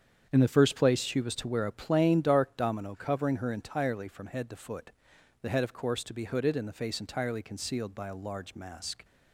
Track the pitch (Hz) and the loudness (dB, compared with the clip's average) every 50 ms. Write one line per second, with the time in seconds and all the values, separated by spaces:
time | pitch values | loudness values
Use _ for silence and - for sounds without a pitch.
0 | _ _ _ _ _ _ - 131 131 117 - 147 139 - - - 147 127 127 - | _ _ _ _ _ _ 6 6 6 8 8 6 6 6 6 4 4 4 4 4
1 | - - - 139 120 120 - - - 117 123 117 107 104 - - - - 160 156 | 0 -2 -2 -2 -2 -2 -6 -6 -6 -2 -2 -2 -2 -2 -6 -10 -2 2 4 4
2 | 160 165 165 165 147 147 143 139 131 - _ - 123 113 110 107 101 98 101 - | 6 6 4 4 4 6 4 4 4 2 _ -2 -2 0 0 -4 -6 -8 -10 -8
3 | - - 143 139 143 143 135 107 123 123 113 104 - - - 151 139 131 117 101 | -2 -2 -2 0 0 0 0 0 -2 -2 -4 -4 -8 -6 -4 -2 -2 -2 -2 -4
4 | 98 98 - - 98 101 - 131 120 113 110 - - - 110 87 - - _ _ | -8 -12 -12 -14 -14 -8 -8 -8 -8 -8 -10 -14 -10 -10 -10 -10 -10 -16 _ _
5 | _ _ - - _ _ _ _ - 110 110 135 127 120 - - - 120 120 - | _ _ -20 -20 _ _ _ _ -6 0 0 0 0 -2 -6 -6 -2 -2 -2 -2
6 | - - 113 120 113 - 127 127 123 151 156 139 107 107 - - 120 113 107 - | -4 -8 -8 -8 -6 -2 -2 2 2 2 0 0 -4 -6 -6 -6 -6 -6 -4 -6
7 | 107 - - 135 123 123 117 110 104 - 104 92 - - 131 123 113 101 95 101 | -8 -6 -4 -4 -4 -2 -4 -6 -8 -8 -10 -8 -6 -4 -4 -4 -4 -6 -8 -8
8 | 101 98 95 95 98 104 98 98 92 - - 95 92 92 85 80 - - - - | -8 -8 -8 -8 -8 -6 -6 -8 -8 -10 -14 -12 -12 -12 -12 -10 -10 -10 -10 -12
9 | - _ _ _ _ _ | -16 _ _ _ _ _